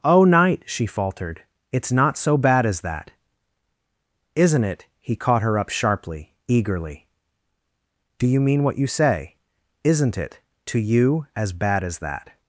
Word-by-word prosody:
"Oh, 175 +6 +7
Knight!" 180 0 +5
she 120 - -3
faltered. 95 -5 -6 0.3
"It's 130 -1 -3
not 135 +4 +3
so 150 -1 +2
bad 130 -3 +4
as 100 -6 -2
that!" 80 -3 -9 1.2
"Isn't 155 -6 +4
it?" 95 -4 -7
he 115 - -5
caught 120 +2 +1
her 110 -1 0
up 100 - -4
sharply, 85 -6 -3
eagerly. 90 - -2 1.1
"Do 125 - +1
you 130 +2 +3
mean 140 +1 +2
what 140 - 0
you 140 0 0
say? 145 0 0 0.5
Isn't 145 -9 +2
it, - - -8 0.3
to - - -2
you 120 +7 +2
as 105 -3 -3
bad 100 +1 -1
as 85 -1 -6
that?" - - -9
120 Hz, 155 wpm, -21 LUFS, 95-140 Hz, 1.2 s, Oh